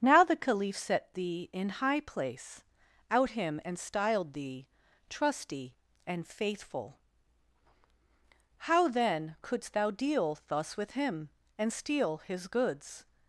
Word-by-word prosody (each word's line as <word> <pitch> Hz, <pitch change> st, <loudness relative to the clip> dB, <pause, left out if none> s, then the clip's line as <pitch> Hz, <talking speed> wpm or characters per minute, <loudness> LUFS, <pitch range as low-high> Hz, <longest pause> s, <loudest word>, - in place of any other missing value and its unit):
Now 305 Hz, +7 st, +12 dB
the 340 Hz, -2 st, +3 dB
Caliph 200 Hz, -8 st, 0 dB
set -, -, -1 dB
thee 175 Hz, -2 st, -4 dB
in 190 Hz, +2 st, -2 dB
high 270 Hz, +8 st, +2 dB
place 300 Hz, -, -7 dB, 0.5 s
out 250 Hz, +2 st, +5 dB
him 160 Hz, -10 st, -2 dB
and 175 Hz, +1 st, -6 dB
styled 205 Hz, -5 st, 0 dB
thee' 135 Hz, -2 st, -8 dB, 0.4 s
Trusty' 145 Hz, -, -2 dB, 0.3 s
and' 170 Hz, -2 st, -4 dB
Faithful'; 205 Hz, 0 st, -5 dB, 1.6 s
how 340 Hz, +1 st, +5 dB
then 170 Hz, -, +1 dB
couldst 240 Hz, -1 st, -4 dB
thou 210 Hz, 0 st, +2 dB
deal 220 Hz, -, 0 dB
thus 150 Hz, +1 st, -2 dB
with 210 Hz, -1 st, -4 dB
him 245 Hz, -, -2 dB, 0.3 s
and 215 Hz, +1 st, +1 dB
steal 255 Hz, -, 0 dB
his 185 Hz, +2 st, -7 dB
goods 235 Hz, -, -1 dB
205 Hz, 125 wpm, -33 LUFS, 160-250 Hz, 1.6 s, Now